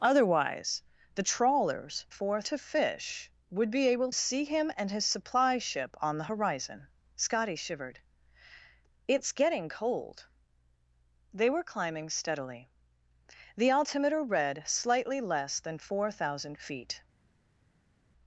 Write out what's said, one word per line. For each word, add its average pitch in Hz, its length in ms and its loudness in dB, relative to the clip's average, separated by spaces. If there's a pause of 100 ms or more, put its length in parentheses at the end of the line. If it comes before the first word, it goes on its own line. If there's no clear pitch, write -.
Otherwise, 208 800 4 (320)
the 196 80 -2
trawlers 208 880 2
four 202 340 -2
to - 120 -4
fish - 760 -2 (180)
would 214 220 0
be 269 160 2
able 247 240 2
see 269 340 -2
him 311 320 0
and 202 120 -2
his 202 140 -2
supply 254 540 2
ship 135 420 -6
on 151 160 0
the 156 160 -4
horizon." 151 580 -4 (280)
Scotty 220 400 0
shivered. 139 420 -8 (1080)
"It's 262 240 2
getting 262 360 2
cold." 165 600 -4 (1040)
They 220 160 4
were 330 140 0
climbing 160 460 -4
steadily. 127 580 -6 (880)
The 247 160 4
altimeter 294 500 2
read 156 420 0
slightly 254 560 0
less 156 380 -2
than 160 220 -6
four 202 320 -2
thousand 147 480 -4
feet. - 420 -10 (1200)